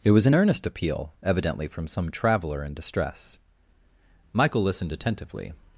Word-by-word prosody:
It 105 - +6
was 110 +1 +8
an 135 +2 +8
earnest 190 +2 +4
appeal, 75 +1 -4
evidently 75 - 0
from 80 +1 -8
some 85 0 -1
traveler 80 -8 0
in 70 0 -9
distress. - - -3 1.0
Michael 125 -1 +3
listened 90 -4 -1
attentively. - - -6
95 Hz, 145 wpm, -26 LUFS, 80-115 Hz, 1.0 s, was